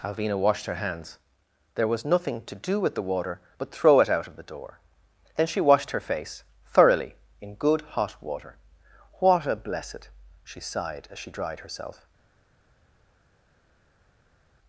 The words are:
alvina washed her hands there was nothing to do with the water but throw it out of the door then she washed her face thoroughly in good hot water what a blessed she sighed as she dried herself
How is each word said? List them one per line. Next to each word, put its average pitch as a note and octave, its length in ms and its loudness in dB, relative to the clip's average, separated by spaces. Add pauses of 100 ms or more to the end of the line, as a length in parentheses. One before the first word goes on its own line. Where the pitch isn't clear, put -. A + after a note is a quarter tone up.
alvina G#2 320 -4
washed G2+ 300 2
her F2+ 160 -6
hands E2+ 380 -8 (560)
there A2+ 120 0
was A2+ 160 -2
nothing D3 420 -2
to - 100 -12
do F#3 240 -4
with F#3 160 -2
the G2 120 -4
water F2+ 320 -4 (180)
but - 140 -8
throw D3 280 6
it A2 100 4
out F2 180 -2
of D#2 100 -18
the D#2+ 100 -18
door D2 320 -14 (560)
then D#3+ 120 2
she F#3+ 140 -4
washed C#3+ 300 6
her G#2+ 80 -4
face - 440 -6 (220)
thoroughly F2+ 520 6 (240)
in G#2 140 -14
good D3+ 260 2
hot G#2+ 400 -6
water - 360 -12 (640)
what F3+ 260 2
a B2+ 100 0
blessed - 540 -10 (360)
she - 160 -16
sighed D#2+ 500 -8
as G2 80 -14
she - 120 -14
dried E2 280 -8
herself - 480 -14 (2500)